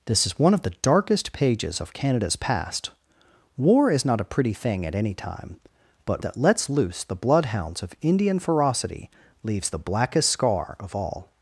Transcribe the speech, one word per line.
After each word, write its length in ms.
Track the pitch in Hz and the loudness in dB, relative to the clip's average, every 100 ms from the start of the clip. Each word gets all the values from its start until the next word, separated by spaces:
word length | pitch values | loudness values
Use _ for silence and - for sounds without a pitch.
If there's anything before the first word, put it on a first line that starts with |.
This 200 | - 107 | 0 0
is 140 | 95 - | 0 4
one 140 | 156 | 4
of 100 | 202 | 4
the 100 | 92 - | 0 -2
darkest 500 | 131 175 202 208 - | 4 4 4 -2 -2
pages 480 | - 139 113 82 - | 0 0 2 -2 -6
of 140 | 80 | -10
Canada's 420 | - 139 123 90 | -4 0 0 0
past. 540 | - - 113 - - - _ _ _ _ _ _ | -2 -2 -2 -2 -8 -10 _ _ _ _ _ _
War 360 | - 147 254 285 | 0 4 6 4
is 120 | 143 | 2
not 160 | 135 113 | 2 0
a 60 | |
pretty 280 | - - 123 | 0 0 0
thing 340 | 101 123 95 85 | -2 -4 -2 -2
at 100 | 95 | -2
any 180 | 110 | -2
time, 440 | 95 95 87 - 87 - _ _ _ - | -4 -10 -12 -14 -18 -20 _ _ _ -4
but 180 | 98 | -4
that 160 | 87 113 | -4 2
lets 320 | 147 214 - | 2 2 0
loose 340 | 143 92 - | 0 0 -4
the 120 | - | -8
bloodhounds 680 | 92 117 156 139 104 78 85 | -4 2 4 2 -4 -6 -8
of 100 | 92 - | -12 -4
Indian 380 | 151 190 202 190 | 0 2 2 0
ferocity 720 | - 156 139 127 - 85 - _ _ _ | 0 2 2 0 -6 -10 -16 _ _ _
leaves 260 | 110 101 - | -4 -4 -4
the 100 | 78 | -8
blackest 500 | 82 104 127 165 151 | -4 0 2 2 0
scar 480 | - 127 95 - - | 0 0 0 -4 -10
of 160 | 98 | -8
all. 340 | 101 87 - - _ | -6 -6 -8 -14 _